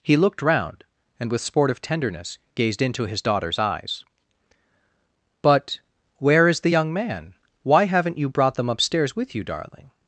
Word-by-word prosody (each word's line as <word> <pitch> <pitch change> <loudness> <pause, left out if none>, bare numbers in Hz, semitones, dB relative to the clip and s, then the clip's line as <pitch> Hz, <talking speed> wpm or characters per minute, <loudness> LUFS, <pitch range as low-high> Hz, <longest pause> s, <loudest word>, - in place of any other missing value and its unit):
He 150 - +4
looked 190 +2 +2
round, 160 +3 0 0.4
and 120 -1 -5
with 120 -1 -2
sportive 135 -4 0
tenderness 115 - -5 0.2
gazed 110 -4 -1
into 125 -2 -1
his 110 -2 -5
daughter's - - -1
eyes. - - -3 1.4
"But 140 -1 +3 0.4
where 155 +5 +6
is 170 -3 +2
the 170 - +2
young 160 -1 +2
man? 175 - -6 0.3
Why 150 +6 +6
haven't 180 -4 0
you 145 -2 -2
brought 135 -1 +1
them 125 -1 -3
upstairs 145 - 0
with 245 +3 -5
you, - - -4
darling?" - - -11
145 Hz, 160 wpm, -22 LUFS, 120-165 Hz, 1.4 s, where